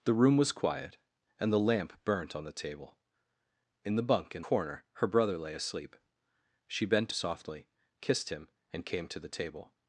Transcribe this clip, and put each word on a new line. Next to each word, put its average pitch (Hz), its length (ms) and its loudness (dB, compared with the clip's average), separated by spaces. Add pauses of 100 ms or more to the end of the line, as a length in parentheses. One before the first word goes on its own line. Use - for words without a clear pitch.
The 120 100 4
room 127 220 8
was 139 160 4
quiet, - 460 -4 (420)
and 107 140 2
the 107 60 6
lamp 104 340 2 (120)
burnt 92 300 0
on 76 80 -6
the 76 80 -8
table. 73 460 -10 (880)
In 104 120 0
the 117 60 0
bunk 117 300 0
in 82 120 -10
corner, 80 380 -2 (100)
her - 140 0
brother 104 300 2
lay 80 160 -8
asleep. 76 420 -8 (720)
She - 200 -4
bent 107 260 2
softly, - 540 -6 (360)
kissed - 280 0
him, 78 220 -10 (240)
and 90 100 -8
came 85 240 -6
to - 120 -10
the 78 100 -12
table. 80 420 -8 (160)